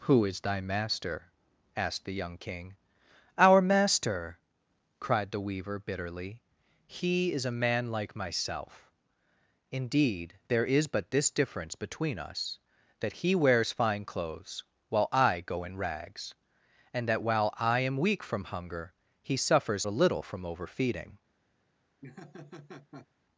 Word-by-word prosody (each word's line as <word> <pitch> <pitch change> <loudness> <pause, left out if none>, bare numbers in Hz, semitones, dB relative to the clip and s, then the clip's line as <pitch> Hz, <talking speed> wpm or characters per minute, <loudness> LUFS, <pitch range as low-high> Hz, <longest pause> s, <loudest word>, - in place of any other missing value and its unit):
'Who 125 -7 +6
is 95 -2 -3
thy 100 -1 -2
master?' 105 +3 -3 0.5
asked - - -2
the 95 - -6
young 85 -2 -7
King. 90 +1 -10 0.6
'Our 190 +1 +10
master!' 155 - +3 0.6
cried 100 -2 0
the 105 - -4
weaver, 100 0 -6
bitterly. 95 +1 -8 0.5
'He 180 0 0
is 135 -2 -2
a 125 - -1
man 120 0 +1
like 105 -3 -5
myself. - - -5 0.8
Indeed, 120 - 0
there 115 -1 +2
is 145 +4 +3
but - - -3
this 140 +1 +4
difference 105 - -2
between 140 +5 -4
us, - - -5 0.4
that - - -5
he 180 +2 +3
wears 130 -9 +5
fine 105 -2 0
clothes 80 -5 -7 0.3
while 105 -1 +2
I 130 -10 +4
go 85 0 -6
in 90 +2 -10
rags, 100 - -6 0.6
and 120 -2 -4
that 110 -1 +2
while 110 -1 +1
I 115 +2 +3
am 130 +1 -1
weak 195 +6 +1
from 95 - -5
hunger 85 -1 -9 0.3
he 135 - -2
suffers 120 - +3
a 105 +2 -4
little 180 +3 +4
from 95 -3 -10
overfeeding. 100 +5 -5
110 Hz, 135 wpm, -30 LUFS, 95-130 Hz, 0.8 s, Our